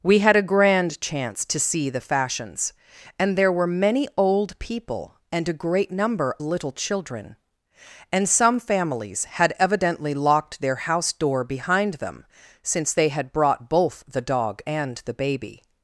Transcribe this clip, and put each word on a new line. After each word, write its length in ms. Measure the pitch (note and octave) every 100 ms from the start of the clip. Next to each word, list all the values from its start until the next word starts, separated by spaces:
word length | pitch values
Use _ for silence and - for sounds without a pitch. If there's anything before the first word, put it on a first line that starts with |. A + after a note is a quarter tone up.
We 160 | F3 G#3
had 160 | G#3+
a 60 | G#3
grand 580 | F#3+ G3 G3 F#3+ F3 -
chance 460 | - D3 B2 G2
to 140 | - D3+
see 320 | - E3+ C#3
the 100 | B2+
fashions, 720 | - C#3 B2+ - A2 E2 - _ _ - - -
and 180 | F#3+ F#3+
there 140 | F#3+
were 160 | F3 F3
many 400 | F3 G3+ B3+ C#4+ -
old 400 | F#3+ G3 G#3 -
people 560 | - A#3 - G#2+ D2+ _ _
and 160 | E3+ E3+
a 60 |
great 380 | D#3 E3 F#3 G3+
number 440 | F#3 A3 G#3+ C3+ -
little 320 | D3 E3+ C#3+
children, 640 | - - G3+ D#3+ A#2 G2+ A2+ _ _ _ _ - - -
and 160 | F#3+ G3
some 320 | - A#3 B3
families 680 | - - E3 B2 G#2 F2+
had 300 | - - E3+ -
evidently 540 | F#3 G3+ F3 E3 D3+
locked 480 | C#3+ D3 D3+ - -
their 140 | C3+
house 380 | C3 - E3+ E3
door 320 | - D3+ C3
behind 500 | B2 C3+ F3+ F#3 G#3
them, 300 | D3+ G2 B1+ - _ - _
since 300 | - F3 D3+
they 140 | - D#3
had 220 | C#3+ C3
brought 380 | D#3 D3 - A#2+
both 340 | D#3+ E3 - -
the 120 | C3
dog 400 | B2 C3 A2 G2
and 380 | - D3+ C#3 A#2+
the 100 | -
baby. 500 | A2+ C3+ C3+ G#2 - _ _